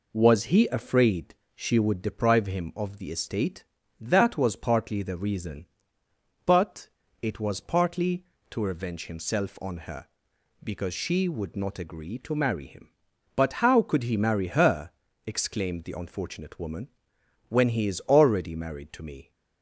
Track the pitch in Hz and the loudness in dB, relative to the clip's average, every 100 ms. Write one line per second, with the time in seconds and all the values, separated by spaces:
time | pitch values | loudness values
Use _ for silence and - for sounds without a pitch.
0 | _ 110 113 110 - 190 233 131 - 127 | _ 4 6 6 4 4 4 -2 0 4
1 | 120 90 78 - _ - - 117 107 98 | 4 2 -6 -20 _ -12 0 2 2 0
2 | 101 - 117 113 101 92 82 - 101 101 | -4 0 4 4 2 -4 -6 -6 -8 -6
3 | 82 82 - 98 139 - _ _ _ _ | -8 -8 -4 -2 -2 -4 _ _ _ _
4 | 113 180 233 - 123 - - 113 - 104 | 0 2 2 2 0 0 0 0 0 -4
5 | 95 87 104 98 85 73 85 _ _ _ | -4 -4 -4 -4 -6 -12 -16 _ _ _
6 | _ _ _ _ - 180 208 - - _ | _ _ _ _ 4 4 4 -6 -20 _
7 | _ _ 113 - 107 98 - 170 175 175 | _ _ -6 -2 -4 -4 -2 0 0 0
8 | 180 180 _ _ _ - 101 87 90 87 | -2 -2 _ _ _ -4 -4 -4 -6 -8
9 | - 82 - 107 98 - 95 87 82 71 | -10 -10 -4 -2 -4 -6 -10 -8 -10 -12
10 | - _ _ _ _ _ - 101 92 - | -14 _ _ _ _ _ -10 -6 -6 -6
11 | - 180 185 135 98 101 98 - 80 80 | -2 0 0 -4 -6 -4 -6 -6 -10 -10
12 | 78 120 - 151 139 85 69 - - _ | -10 -10 -6 -2 0 -2 -8 -18 -20 _
13 | _ _ _ - 131 - 240 254 - 147 | _ _ _ 0 0 4 4 4 4 -2
14 | 120 107 110 107 90 143 170 80 80 _ | 0 0 2 0 0 4 4 2 -6 _
15 | _ _ - - - 107 92 87 82 85 | _ _ -8 -6 -6 -4 -4 -4 -6 -8
16 | 87 - 87 - 76 - 82 82 131 _ | -8 -6 -8 -8 -14 -10 -8 -6 -10 _
17 | _ _ _ _ _ 120 120 113 104 90 | _ _ _ _ _ 2 2 2 0 -2
18 | - 143 147 101 82 80 82 73 73 - | 4 6 6 4 -2 -8 -8 -10 -12 -14
19 | 78 69 - _ _ _ | -12 -14 -18 _ _ _